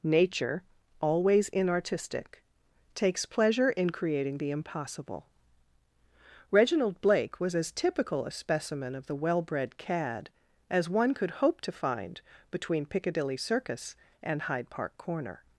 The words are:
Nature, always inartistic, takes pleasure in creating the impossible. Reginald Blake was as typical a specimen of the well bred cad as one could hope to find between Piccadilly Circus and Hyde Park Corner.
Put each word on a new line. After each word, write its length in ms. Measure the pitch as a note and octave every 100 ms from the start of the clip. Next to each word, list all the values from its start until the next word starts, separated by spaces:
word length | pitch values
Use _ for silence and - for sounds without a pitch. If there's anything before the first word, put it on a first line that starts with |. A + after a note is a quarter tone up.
Nature, 600 | D#3+ D#3+ F#3 - B2 D#3+ - _ _ -
always 480 | D#3 E3 F#3+ G3+ G3+
inartistic, 920 | F#3+ F#3 F3 - E3 - B2+ - - _ _ _ _ _
takes 320 | - F#3+ F3+ -
pleasure 420 | - A3 A3+ C4
in 220 | - F3+
creating 480 | - E3+ C#3+ C#3 C#3+
the 100 | C#3+
impossible. 760 | D3 - D#3+ C#3 - C#3 E2+ - _ _ _ _ _ _ _ _ _ - - -
Reginald 500 | G3+ B3 E4 A3+ F3+
Blake 380 | G3+ F#3+ A2+ -
was 140 | F3+
as 180 | E3+ D#3+
typical 540 | - F4+ F4+ - C#3+
a 60 | B2
specimen 640 | - - D#3 - D3 B2+
of 100 | C3+
the 100 | -
well 280 | C#3+ D#3+ F3
bred 340 | E3 D3 B2+ -
cad 540 | - F3 C#3 A2+ - _ _ _ _
as 180 | F#3 E3
one 240 | G3+ A#3+
could 280 | C4+ F3+ -
hope 200 | C#4 -
to 100 | -
find 500 | - C#3+ A#2+ F2+ - _ - _
between 360 | F3+ - D#3+ D3
Piccadilly 500 | G3 F3+ E3 C#3 C3
Circus 600 | - A#3 - A#2+ - - _ _
and 200 | - D3
Hyde 260 | D3 C3 A#2+
Park 280 | - G2+ -
Corner. 460 | - E3 A#2 - _